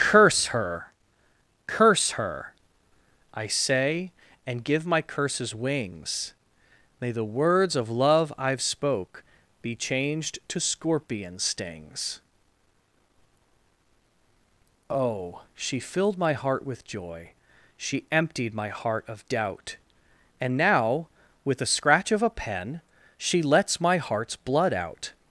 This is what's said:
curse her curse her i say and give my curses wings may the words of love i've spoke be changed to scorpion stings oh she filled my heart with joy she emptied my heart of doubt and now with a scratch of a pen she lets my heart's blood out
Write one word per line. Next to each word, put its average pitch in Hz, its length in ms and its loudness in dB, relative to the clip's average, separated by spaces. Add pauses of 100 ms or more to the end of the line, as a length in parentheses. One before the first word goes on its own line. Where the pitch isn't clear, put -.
curse - 460 6
her 87 400 -4 (800)
curse - 440 4
her 87 360 -6 (880)
i 110 120 -6
say 143 640 0 (340)
and 120 180 -6
give 156 220 0
my 170 160 2
curses 135 520 -4
wings 110 800 -6 (680)
may 123 120 -4
the 113 120 -2
words 160 520 2
of 113 160 -2
love 147 460 4
i've 135 260 -2
spoke 123 600 -4 (380)
be 117 140 -6
changed 143 640 -4 (100)
to - 100 -6
scorpion 117 760 -4
stings - 840 -8 (2750)
oh 110 520 -2 (120)
she - 260 -6
filled 190 380 0
my 165 160 0
heart 135 320 -2
with 131 220 -10
joy 85 420 -10 (480)
she - 340 -4
emptied 143 440 -2
my 107 140 -4
heart 110 380 -4
of 107 220 -12
doubt 110 480 -4 (640)
and 127 160 0
now 156 520 2 (360)
with 135 160 0
a 127 60 -2
scratch - 440 4
of 214 120 2
a 233 60 2
pen 107 520 -6 (380)
she 175 240 2
lets 151 360 4
my 175 180 4
heart's 113 380 -4
blood 147 380 2
out 87 380 -6 (200)